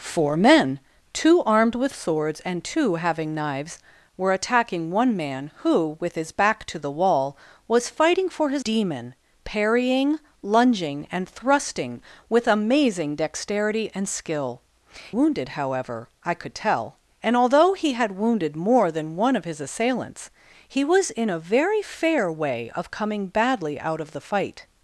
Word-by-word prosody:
Four 150 -3 -1
men, 180 - +6 0.3
two 325 +1 +5
armed 225 +1 +4
with 265 +3 -1
swords 155 -2 -2
and 180 -2 -6
two 280 - 0
having 165 -2 -2
knives, 150 +1 -5 0.4
were 190 +1 +1
attacking 190 -4 0
one 230 +6 +2
man, 145 -3 -6
who, 165 - +1
with 175 -1 -5
his 160 -1 -5
back 210 +4 +2
to 175 - -8
the 145 -2 -6
wall, 140 -3 +1 0.3
was 240 +1 +2
fighting 350 +4 +3
for 310 -3 -1
his 275 -1 -3
demon, 165 - -3 0.3
parrying, 255 +8 +1 0.2
lunging, 205 - +2
and 180 +1 -4
thrusting 230 - -1 0.3
with 235 +2 +2
amazing 215 - +2
dexterity 210 +7 -2
and 195 +1 -4
skill. 135 -6 -4 0.5
Wounded, 275 - +1
however, 130 -5 -5 0.2
I 175 - -1
could - - -14
tell, - - -2 0.2
and 225 +2 +2
although 285 +9 +6
he 325 -8 -1
had 230 -6 -1
wounded 215 -8 0
more 200 +1 +3
than 160 +1 -6
one 245 +5 +3
of 200 -7 -2
his 160 -3 -8
assailants, 230 - -4 0.4
he 275 +1 0
was 365 +2 +3
in 230 -1 -2
a 170 -3 -3
very 300 - +2
fair 320 - 0
way 145 -7 -4
of 175 - -7
coming 210 -2 -4
badly 215 - 0
out 160 0 -4
of 155 0 -10
the 145 -1 -10
fight. 210 - -4
200 Hz, 155 wpm, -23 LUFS, 155-245 Hz, 0.5 s, men